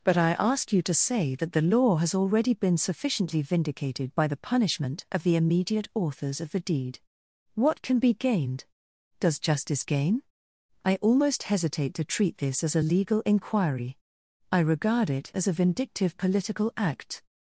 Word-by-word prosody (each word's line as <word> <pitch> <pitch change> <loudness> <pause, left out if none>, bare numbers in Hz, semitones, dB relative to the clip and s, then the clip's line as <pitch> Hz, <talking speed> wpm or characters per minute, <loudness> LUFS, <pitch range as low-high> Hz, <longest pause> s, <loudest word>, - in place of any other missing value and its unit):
But 185 -2 +3
I 170 0 +4
ask 255 0 +1
you 190 - +5
to 175 0 0
say 180 - +2
that 165 +5 -4
the 155 - +2
law 215 +3 +4
has 170 +2 0
already 220 +6 +2
been 190 -3 +1
sufficiently 180 - -1
vindicated 140 -4 -3
by 155 -2 +3
the 145 -2 -5
punishment 175 - -1
of 190 - -2
the 175 0 +2
immediate 180 +6 +1
authors 145 - -4
of 165 -2 -9
the 195 - 0
deed. 135 -9 -4 0.5
What 285 +8 +1
can 255 -1 +2
be 240 -1 +4
gained? 165 - -2 0.5
Does 165 -4 +2
justice 145 -3 -1
gain? 155 - 0 0.6
"I 190 0 +3
almost 265 +5 +3
hesitate 160 -8 -1
to 160 - -4
treat 195 +2 -1
this 135 0 -1
as 160 0 0
a 160 - +3
legal 190 +7 +2
inquiry. 170 - 0 0.6
I 180 - +5
regard 215 +8 +1
it 135 0 -4
as 190 +1 0
a - - +2
vindictive 185 +1 -1
political 200 +4 -1
act. 185 - -4
175 Hz, 170 wpm, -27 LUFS, 155-215 Hz, 0.6 s, you